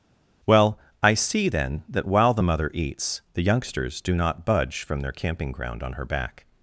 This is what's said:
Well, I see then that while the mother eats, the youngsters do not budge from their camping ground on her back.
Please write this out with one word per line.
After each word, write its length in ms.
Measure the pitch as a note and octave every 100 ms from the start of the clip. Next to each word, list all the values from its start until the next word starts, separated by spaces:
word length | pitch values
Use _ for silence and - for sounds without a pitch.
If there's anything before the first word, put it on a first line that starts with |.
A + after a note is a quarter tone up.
| _ _ _ _
Well, 320 | - A2 G#2+ G#2+ _ _
I 140 | G#2+
see 340 | A2 - G#3+ G3
then 360 | D#2+ C2+ D2+ -
that 200 | A#2+ F#2+
while 260 | G2+ A#2
the 80 | A2
mother 300 | F2 D#2 D2+
eats, 500 | - D2 - - - _
the 80 | -
youngsters 580 | F2+ A#2+ - - B1+ -
do 140 | -
not 300 | F2 E2 D#2+
budge 400 | F2 G2+ B1+ -
from 160 | - C#2+
their 120 | C2+
camping 400 | - F2 D#2+ C#2
ground 300 | - A#1+ A1+
on 120 | B1+
her 100 | B1+
back. 400 | B1+ D2 A#1+ - _ _